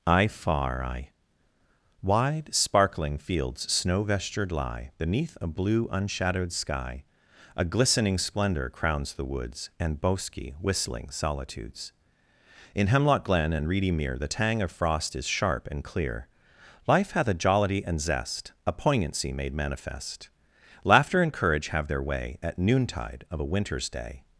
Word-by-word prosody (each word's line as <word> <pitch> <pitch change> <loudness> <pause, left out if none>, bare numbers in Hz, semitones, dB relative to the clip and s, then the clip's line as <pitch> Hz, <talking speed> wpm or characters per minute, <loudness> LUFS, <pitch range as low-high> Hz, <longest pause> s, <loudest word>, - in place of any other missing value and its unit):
I 90 +5 +7
far 70 -10 -2
I 60 +2 -7 0.9
Wide, 130 +11 +1
sparkling 80 -8 +4
fields 65 -4 -3
snow 90 +2 +3
vestured 100 -1 -2
lie 65 -5 -5
Beneath 110 - -2
a - - -6
blue, 100 +8 0
unshadowed 95 -2 -1
sky; 70 -6 -4 0.5
A 90 - +1
glistening 105 +1 +4
splendor 90 -8 -1
crowns 75 -4 -2
the - - -7
woods 65 -3 -7
And 80 -4 -3
bosky, 95 -6 -2
whistling 85 -10 -2
solitudes; 75 -4 -6 0.8
In 100 0 +2
hemlock 140 +4 +5
glen 85 -4 +2
and 75 -1 -1
reedy 95 +1 +1
mere 75 -7 -2
The 75 - -4
tang 110 +8 +1
of 85 - -2
frost 80 -4 -1
is - - -6
sharp - - +1
and 75 -2 -7
clear; - - -5 0.6
Life 195 +3 +5
hath 155 -7 +1
a 100 - +2
jollity 100 +3 +3
and 85 -2 -3
zest, 75 -5 -3
A - - +3
poignancy 70 - 0
made 70 0 -5
manifest; 70 -3 -6 0.6
Laughter 165 +7 +8
and 165 -4 +3
courage 75 - +1
have 75 -3 -2
their 70 -2 -2
way 65 -3 -5
At 85 +1 -5
noontide 120 +5 0
of 80 - -6
a 75 - -3
winter's 100 +7 -2
day. 70 +1 -11
85 Hz, 150 wpm, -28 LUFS, 70-100 Hz, 0.9 s, Laughter